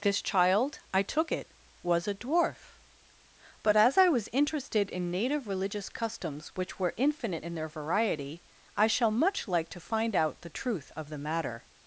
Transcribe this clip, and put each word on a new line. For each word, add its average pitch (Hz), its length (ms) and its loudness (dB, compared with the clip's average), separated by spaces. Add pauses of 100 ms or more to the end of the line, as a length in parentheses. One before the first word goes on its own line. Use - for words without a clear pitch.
This 202 220 0
child, 196 560 2 (140)
I 196 100 2
took 311 280 0
it, 147 220 -4 (300)
was 175 260 0
a 202 60 -4
dwarf; 262 640 -2 (840)
but 208 140 2
as 226 220 6
I 370 100 8
was 254 240 2
interested 262 580 0
in 175 200 -2
native 247 360 -2
religious 196 440 -4
customs 156 680 -6
which - 240 -4
were 180 160 0
infinite 233 480 0
in 170 140 -6
their 160 120 -4
variety, 156 720 -2 (340)
I 214 100 4
shall 226 240 2
much 262 380 0
like 175 220 0
to 175 100 -12
find 220 340 -2
out 160 280 0
the 170 80 -10
truth 202 460 -4
of 147 140 -8
the 151 80 -6
matter. 147 460 -4 (220)